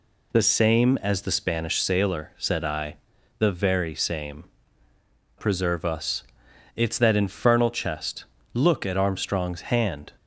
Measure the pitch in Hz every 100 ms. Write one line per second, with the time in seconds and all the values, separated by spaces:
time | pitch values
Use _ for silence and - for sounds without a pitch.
0 | _ _ _ 113 104 - 110 113 123 131
1 | 101 98 - - - 82 82 - - 92
2 | 98 82 80 - - 85 76 76 76 -
3 | _ _ _ _ 107 87 95 92 85 76
4 | - 80 73 73 - _ _ _ _ _
5 | _ _ _ _ 110 92 90 85 85 80
6 | - - - _ - - - - 117 -
7 | 113 104 101 - 120 120 117 - 92 78
8 | - - - _ _ 117 156 156 98 92
9 | 98 92 - 98 90 87 - 120 107 73
10 | 73 _